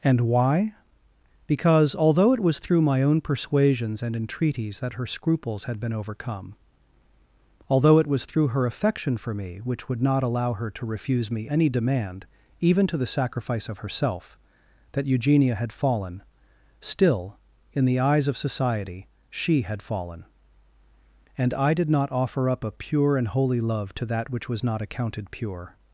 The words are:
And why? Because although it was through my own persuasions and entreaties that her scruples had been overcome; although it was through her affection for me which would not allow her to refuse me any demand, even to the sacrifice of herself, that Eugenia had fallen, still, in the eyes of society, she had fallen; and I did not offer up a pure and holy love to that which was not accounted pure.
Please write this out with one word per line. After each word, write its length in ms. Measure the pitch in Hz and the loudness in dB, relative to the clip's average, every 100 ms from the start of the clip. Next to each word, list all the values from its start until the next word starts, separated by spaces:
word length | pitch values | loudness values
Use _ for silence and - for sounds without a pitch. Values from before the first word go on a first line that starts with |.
And 180 | 143 127 | 4 2
why? 500 | 117 123 127 156 214 - _ _ _ _ _ _ | 4 2 2 2 -2 -6 _ _ _ _ _ _
Because 500 | - 147 170 160 151 | -4 0 4 6 4
although 380 | - 160 156 208 | 4 4 6 4
it 80 | 254 | 4
was 180 | 180 151 | 2 0
through 240 | - 170 | 2 4
my 200 | 156 131 | 4 4
own 180 | 139 156 | 4 2
persuasions 800 | - 139 - 143 139 127 113 110 | 0 -4 0 4 4 2 -2 -4
and 140 | 117 113 | -4 -4
entreaties 640 | 110 - 160 139 107 101 | -6 -2 -2 -2 -8 -6
that 140 | 127 | -8
her 120 | 123 120 | -6 -8
scruples 580 | - - 165 123 104 | -4 -2 0 -2 -6
had 160 | - 113 | -6 -6
been 140 | 117 | -4
overcome; 640 | 110 104 104 127 101 95 98 _ _ _ _ _ _ _ _ _ _ _ | -4 -6 -8 -8 -8 -10 -18 _ _ _ _ _ _ _ _ _ _ _
although 300 | 135 147 156 | 4 6 6
it 100 | 151 | 4
was 160 | 135 | -2
through 240 | - 160 147 | 0 0 0
her 180 | 131 123 | 0 -2
affection 520 | - 214 - 143 120 | 0 -2 0 -4 -4
for 160 | - | -4
me 260 | 104 95 90 | -6 -8 -8
which 260 | 117 120 - | -6 -6 -6
would 120 | 120 | -2
not 220 | 135 135 | 0 2
allow 300 | 127 120 123 | 0 -2 -2
her 160 | 104 113 | -4 -6
to 160 | - 113 | -8 -8
refuse 440 | 110 - 127 107 | -6 -2 -2 -2
me 200 | 113 110 | -6 -2
any 200 | 151 160 | 0 2
demand, 580 | 123 117 135 98 92 - _ _ _ | 2 0 -2 -4 -10 -18 _ _ _
even 260 | 170 180 196 | 2 4 2
to 100 | 156 | 0
the 100 | 127 | -2
sacrifice 640 | - 123 - - 117 - | -2 -2 -4 -4 -6 -6
of 100 | 104 | -10
herself, 580 | 104 - 131 90 - - _ _ _ _ _ | -8 -2 -2 -2 -12 -20 _ _ _ _ _
that 140 | 139 139 | -6 0
Eugenia 480 | 131 127 147 131 | 0 4 4 4
had 180 | 107 117 | 0 -4
fallen, 500 | - 139 113 92 90 - _ _ _ _ _ | -2 -2 0 -4 -10 -16 _ _ _ _ _
still, 560 | - - 185 104 92 - _ _ _ | -8 2 2 2 -4 -16 _ _ _
in 120 | 143 | 0
the 140 | 127 127 | 2 2
eyes 280 | 135 147 139 | 4 2 2
of 100 | - | -2
society, 680 | 139 - 127 110 95 90 - _ _ | -4 -2 0 -2 -4 -10 -16 _ _
she 320 | - - 151 | -6 0 0
had 180 | 90 104 | 0 -8
fallen; 440 | - 104 87 85 - _ _ _ _ _ _ _ _ _ _ - | -6 -6 -6 -12 -18 _ _ _ _ _ _ _ _ _ _ -2
and 160 | 127 | -2
I 180 | 139 139 | 2 0
did 160 | 160 156 | 2 2
not 220 | 151 139 | 2 0
offer 380 | 127 127 - 127 | -2 -2 -2 -2
up 160 | 127 | -2
a 80 | 110 | -6
pure 440 | - - 147 143 139 | -8 -4 2 2 2
and 120 | 113 | 0
holy 320 | 127 131 123 | 0 0 0
love 340 | 113 110 98 | 0 -2 -4
to 100 | - 110 | -8 -4
that 220 | 113 117 | -4 -4
which 200 | 120 - | -8 -6
was 120 | 117 | -4
not 200 | 123 110 | -2 -4
accounted 500 | 107 - 117 104 98 | -6 -6 -6 -6 -12
pure. 460 | - 110 90 87 _ _ | -8 -8 -8 -12 _ _